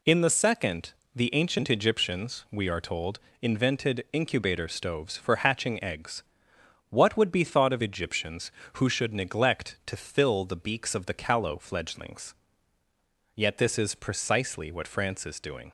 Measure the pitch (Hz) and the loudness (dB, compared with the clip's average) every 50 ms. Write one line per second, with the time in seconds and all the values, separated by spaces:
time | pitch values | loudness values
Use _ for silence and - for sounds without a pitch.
0 | _ 156 160 175 170 160 - - - 214 233 - - 104 87 82 - - - _ | _ 6 6 6 6 4 4 4 4 4 4 2 0 -2 -2 -2 -8 -12 -18 _
1 | _ _ _ 120 120 127 - 147 143 127 - - 147 - 120 101 101 113 110 - | _ _ _ 0 0 2 2 2 0 2 0 -2 2 0 0 2 4 2 2 2
2 | - - 110 92 104 120 - - - _ - 104 98 90 85 82 - - 92 85 | 0 -2 -2 -4 -4 -6 -8 -12 -12 _ -4 -2 0 0 0 -2 -2 -4 -4 -2
3 | 82 92 101 - _ - _ _ - 120 113 101 123 131 139 135 - 143 123 120 | -2 -4 -4 -6 _ -20 _ _ 0 0 2 4 2 2 2 2 0 -2 -2 -2
4 | - _ - 156 165 - - 127 101 95 90 82 82 80 - - - 92 85 78 | -4 _ -2 -2 -2 0 0 0 2 2 0 0 -2 -4 -6 -6 -4 -4 -4 -4
5 | 80 - - - - - 117 - - 135 131 - - 127 113 95 - 92 80 78 | -6 -8 -10 -6 2 2 2 4 4 2 2 2 -2 -4 -4 -4 -4 -6 -6 -6
6 | 80 - - - _ _ _ _ _ _ _ _ - _ _ _ _ _ - 117 | -10 -12 -14 -14 _ _ _ _ _ _ _ _ -20 _ _ _ _ _ 4 6
7 | 165 214 - 220 214 180 170 185 165 - - 147 131 131 131 117 117 101 95 - | 6 6 6 2 2 4 4 0 0 4 4 4 6 6 4 0 -2 -4 -2 -6
8 | 87 76 - - - 80 82 85 - - _ - - - - - 131 127 - - | -6 -4 -4 -4 -4 -6 -8 -8 -10 -12 _ -18 -20 -16 -2 0 0 2 2 0
9 | 123 110 107 101 95 90 - 107 123 127 - - - - - _ _ - - - | -2 -2 -2 -4 -4 -4 0 2 4 4 2 0 -4 -14 -14 _ _ -10 -10 -10
10 | - - - - 143 131 107 95 95 92 95 85 - 104 - - - - - 107 | -12 -2 2 4 4 4 4 2 0 -2 -6 -6 -4 -6 -6 -4 -4 -4 -4 -4
11 | 90 - - - - - 120 117 101 80 76 - - - 92 87 80 76 - - | -4 -4 -8 -4 0 2 2 2 2 -2 -4 -6 -8 -6 -6 -4 -4 -6 -10 -10
12 | - - - - - - - _ _ _ _ _ _ _ _ _ _ _ _ _ | -12 -14 -14 -14 -16 -16 -18 _ _ _ _ _ _ _ _ _ _ _ _ _
13 | _ _ _ _ _ _ _ - 107 104 - - 127 113 - - 107 101 - _ | _ _ _ _ _ _ _ 0 0 0 4 2 0 2 2 0 -2 -2 -4 _
14 | - - 101 - - - 110 120 131 - - - 80 76 85 85 78 - - - | -6 -6 -6 -6 0 2 2 2 2 -2 -8 -8 -10 -8 -6 -8 -8 -6 -4 -2
15 | 98 95 95 - - 85 82 - - 151 - 62 60 - | -2 -2 -4 -6 -8 -10 -10 -10 -10 -10 -10 -10 -12 -14